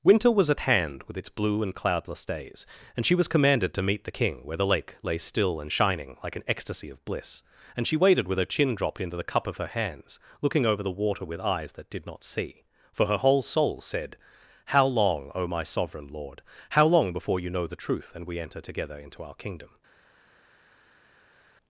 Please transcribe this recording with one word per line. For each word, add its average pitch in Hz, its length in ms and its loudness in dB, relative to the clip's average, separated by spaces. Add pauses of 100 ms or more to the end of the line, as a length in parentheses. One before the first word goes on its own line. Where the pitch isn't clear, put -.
Winter 220 280 8
was 196 180 4
at 147 120 2
hand 80 420 2
with - 120 -12
its 92 140 -6
blue 107 320 0
and 98 140 -2
cloudless 87 500 -2
days, - 400 -6 (320)
and 117 80 -2
she - 80 4
was 151 140 2
commanded 139 440 4
to 95 120 -2
meet 98 220 -2
the - 60 -8
King 80 360 -2
where 78 100 -6
the 95 100 0
lake 92 360 0
lay 85 160 -2
still 90 420 0
and 76 140 -6
shining 80 520 0
like 87 120 -6
an - 120 -8
ecstasy - 440 -4
of 67 160 -18
bliss, - 340 -4 (340)
and 117 120 -2
she 156 100 0
waited 151 300 4
with 90 100 0
her 92 80 2
chin 135 300 0
dropped 87 260 -2
into 87 160 -4
the 85 60 -4
cup - 240 -2
of 95 100 -6
her 85 100 -4
hands, 87 520 -6 (240)
looking 139 240 2
over 104 160 0
the 92 80 0
water 98 340 -2
with 85 160 -8
eyes 87 320 -2
that - 160 -14
did 82 160 -8
not - 180 -12
see, - 400 -6 (300)
for 107 140 2
her 104 100 2
whole 135 240 4
soul 123 400 0
said; - 360 -4 (500)
"How 139 180 4
long 95 480 2
O 90 140 -2
my 85 160 -2
Sovereign 78 460 -4
Lord, 71 340 -10 (280)
how 156 140 6
long 156 260 6
before 92 280 -2
you 90 100 -4
know 87 180 -2
the - 80 -8
truth - 400 -4
and 85 120 -10
we 85 120 -4
enter 82 220 -8
together 78 380 -8
into 73 240 -14
our 71 100 -12
Kingdom?" - 440 -12 (1900)